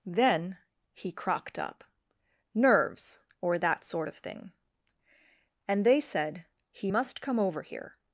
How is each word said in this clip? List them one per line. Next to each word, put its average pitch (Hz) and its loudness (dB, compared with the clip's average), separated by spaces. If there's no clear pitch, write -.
Then 185 0
he - -10
crocked - -6
up, - -8
nerves 214 2
or 175 0
that 165 0
sort 160 -2
of - -10
thing. - -14
And 202 0
they 254 6
said 165 0
he 196 -4
must 220 0
come 247 -2
over 180 -2
here. - -14